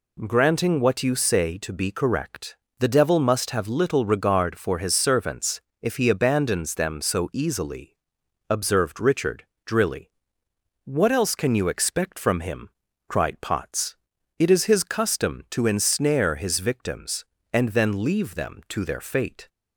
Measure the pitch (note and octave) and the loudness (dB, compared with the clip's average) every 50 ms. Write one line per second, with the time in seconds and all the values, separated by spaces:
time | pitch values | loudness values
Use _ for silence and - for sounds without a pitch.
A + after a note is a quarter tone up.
0 | _ _ _ - G#2+ G#2+ A#2 A#2+ C3 D#3 E3 D#3 F3 F3+ E3+ C#3+ A#2+ B2+ B2+ - | _ _ _ -12 -8 0 2 4 4 4 2 2 0 0 0 2 2 2 2 2
1 | - C3 B2+ - - - A#2+ G2 E2+ E2 E2+ G2 - - F#2+ F2 F#2+ F#2+ - - | -2 -2 0 0 0 2 2 2 2 0 -4 -8 -10 -10 -6 -4 -4 -4 -2 -2
2 | C#3+ B2+ G#2 D2+ C2 - - - - - - _ _ _ _ _ - B2+ A2+ C#3+ | 0 0 0 -2 -4 -8 -14 -16 -16 -16 -18 _ _ _ _ _ -2 4 4 4
3 | D3 D3 F3 E3 C#3 B2 B2+ B2 - - - A#2 G2 G#2 A#2 D3+ F3+ F3 - C#3 | 6 6 4 4 4 4 2 2 0 -4 -4 -6 -4 -4 -2 -2 -2 0 0 0
4 | A#2 G2+ G#2+ G2 F#2 G2+ G2 F#2 F2+ F2 - - - G2+ F#2 E2+ G2 F2+ - - | 2 2 0 2 2 2 2 2 2 0 -4 -6 -4 -4 -2 -2 0 0 0 0
5 | - C#3 C3+ A#2+ - D#2+ C2 A#1+ - - - - _ _ _ _ - A#2 - - | 2 2 2 0 0 -4 -6 -4 -6 -6 -6 -8 _ _ _ _ -6 -6 -2 0
6 | B2+ A#2 G#2 F#2 A#2+ B2+ C#3 D3 D3 B2 G2+ F2 D#2+ - - - E2 D#2 D#2 D2+ | 2 2 2 4 2 2 2 2 2 0 0 -2 -2 -6 -4 -2 -2 -2 -2 -4
7 | - - - F#2+ F2 - - B2+ D3 E3 C3+ G2 E2 C#2+ C#2 B1+ C2+ _ _ _ | -4 -2 -2 -2 -2 -2 -4 -4 -2 -2 -2 -4 -4 -6 -6 -12 -14 _ _ _
8 | _ _ _ _ _ _ _ _ _ _ A2 G#2+ G2+ - G#2 F#2+ F2 E2+ - - | _ _ _ _ _ _ _ _ _ _ -2 -2 0 2 2 2 2 0 -4 0
9 | G2+ C3 C3+ - - D2+ A#1 - _ _ _ _ _ - A2 A2+ G#2 D#2+ C2+ C2+ | 2 2 2 2 -2 -6 -6 -6 _ _ _ _ _ 0 2 2 2 2 0 -8
10 | - _ _ _ _ _ _ _ _ _ _ _ _ _ _ _ _ C3+ C3+ D3 | -14 _ _ _ _ _ _ _ _ _ _ _ _ _ _ _ _ -8 0 2
11 | F#3+ A#3 C4 B3+ A3 - - - - C3+ A#2 G#2+ F#2 F2 - - - - _ E3+ | 2 2 2 2 0 -2 -2 -2 0 0 2 2 2 0 -2 -2 -4 -2 _ -4
12 | F#3 - _ - - A2+ F#2 E2+ E2 F2+ D2 B1 B1 - _ _ _ _ _ _ | -6 -6 _ -2 -2 0 0 0 -4 -6 -10 -10 -12 -20 _ _ _ _ _ _
13 | _ _ - G#2 E2 D2+ - _ - - F#2 B1+ - _ - - - - - _ | _ _ 2 2 2 2 0 _ -4 -4 -4 -4 -4 _ -6 -6 -6 -6 -8 _
14 | _ _ _ _ _ _ _ _ D#3+ E3+ F#3+ F3 - - A3 F#3+ - _ - - | _ _ _ _ _ _ _ _ 4 4 4 4 6 2 2 2 2 _ -4 -4
15 | A3+ G#3+ - - - F2 C2+ A#1+ - _ - C3 A#2 A2+ G#2 G#2 - - - - | -2 -2 -2 -2 -2 -2 -2 -6 -14 _ -4 0 2 2 2 2 0 0 0 2
16 | C#3+ D3 D3+ C#3 G#2 E2 D2+ D2 G2+ F2+ D#2+ E2 F#2 A#2 B2+ _ _ - C2+ A#1 | 2 2 2 2 2 0 0 -2 -4 -4 -4 -2 -2 -2 -4 _ _ -8 -8 -8
17 | - - - - - _ _ _ _ _ - A#2 B2 A#2 G2+ A#2 A2 G#2+ G2+ G2 | -8 -10 -10 -10 -10 _ _ _ _ _ 0 0 0 2 2 2 2 2 0 0
18 | G#2+ C#3+ F#3+ G#3+ F#3+ - - - C#2 - G1+ - - _ - G#2+ F#2 - D2 B1+ | -2 0 0 -2 -4 -4 -6 -8 -8 -8 -10 -16 -16 _ -6 -6 -4 -4 -6 -8
19 | - - - C3+ A#2 - _ - - _ _ _ _ _ _ | -8 -4 -2 -2 -2 -2 _ -16 -20 _ _ _ _ _ _